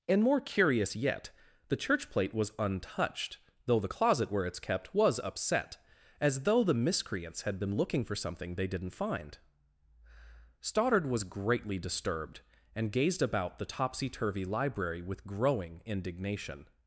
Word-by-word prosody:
And 195 +4 +6
more 270 +3 +5
curious 150 - +3
yet, - - -1 0.4
the - - +1
church - - +1
plate 95 - 0
was 110 -2 0
untouched, 95 -5 -2 0.3
though 120 -2 +5
the 100 - -3
closet 225 - +3
where 100 -3 +1
it's 90 - -5
kept - - -4
was - - +5
upset, - - -1 0.4
as 135 -2 +2
though 235 +3 +6
the - - +4
miscreants 105 - 0
had 100 -3 -3
been 100 0 -2
looking 160 - +1
for 105 0 -5
something 90 -3 -5
they 95 0 -1
didn't 95 -1 -5
find." 75 -4 -4 1.2
Stoddard 215 - +3
was 120 -4 +1
greatly 100 +2 -1
disturbed, 85 -3 -3 0.3
and 110 -1 -2
gazed 170 - +2
about 90 +3 0
the 105 - -4
topsy 130 +6 -2
turvy 105 -5 -2
library 95 -6 -2
with 95 +3 -8
growing 100 -5 0
indignation. 95 -1 -5
105 Hz, 155 wpm, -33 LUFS, 95-135 Hz, 1.2 s, And